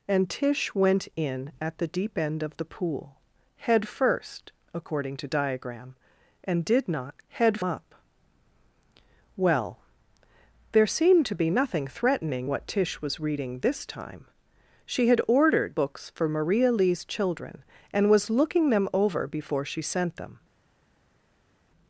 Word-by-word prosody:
And 190 Hz, -2 st, +2 dB
Tish 285 Hz, -4 st, 0 dB
went 195 Hz, 0 st, +3 dB
in 135 Hz, -3 st, -4 dB
at 160 Hz, 0 st, -5 dB
the 170 Hz, -, -2 dB
deep 190 Hz, +6 st, -5 dB
end 155 Hz, 0 st, -2 dB
of 155 Hz, 0 st, -7 dB
the 165 Hz, -, -5 dB
pool, 150 Hz, -5 st, -6 dB, 0.4 s
head 225 Hz, -5 st, +2 dB
first, 260 Hz, +4 st, -1 dB, 0.2 s
according 145 Hz, -5 st, -5 dB
to 140 Hz, -, -7 dB
diagram, 130 Hz, -3 st, -4 dB, 0.5 s
and 170 Hz, -3 st, -1 dB
did 245 Hz, +5 st, +2 dB
not 145 Hz, -5 st, -6 dB
head 225 Hz, -2 st, +2 dB
up. 180 Hz, -3 st, -5 dB, 1.4 s
Well, 165 Hz, -, +1 dB, 0.9 s
there 215 Hz, -1 st, +6 dB
seemed 335 Hz, -, +5 dB
to 205 Hz, -, -3 dB
be 165 Hz, -3 st, 0 dB
nothing 200 Hz, -, 0 dB
threatening 155 Hz, -, -1 dB
what 140 Hz, -, -3 dB
Tish 190 Hz, -7 st, -2 dB
was 145 Hz, 0 st, -4 dB
reading 140 Hz, -5 st, -4 dB
this 260 Hz, -, -1 dB
time. -, -, -12 dB, 0.6 s
She 245 Hz, -2 st, +1 dB
had 245 Hz, -1 st, +6 dB
ordered 285 Hz, +7 st, +4 dB
books 140 Hz, 0 st, -4 dB
for 160 Hz, -2 st, -1 dB
Maria 190 Hz, +12 st, +2 dB
Lee's 185 Hz, -6 st, +2 dB
children 175 Hz, -8 st, -4 dB, 0.3 s
and 205 Hz, +1 st, +3 dB
was 210 Hz, 0 st, +5 dB
looking 300 Hz, +5 st, +3 dB
them 200 Hz, -4 st, +3 dB
over 200 Hz, -2 st, +1 dB
before 145 Hz, -2 st, -4 dB
she 160 Hz, -, -5 dB
sent 175 Hz, +2 st, -2 dB
them. -, -, -13 dB
175 Hz, 140 wpm, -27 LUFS, 150-215 Hz, 1.4 s, there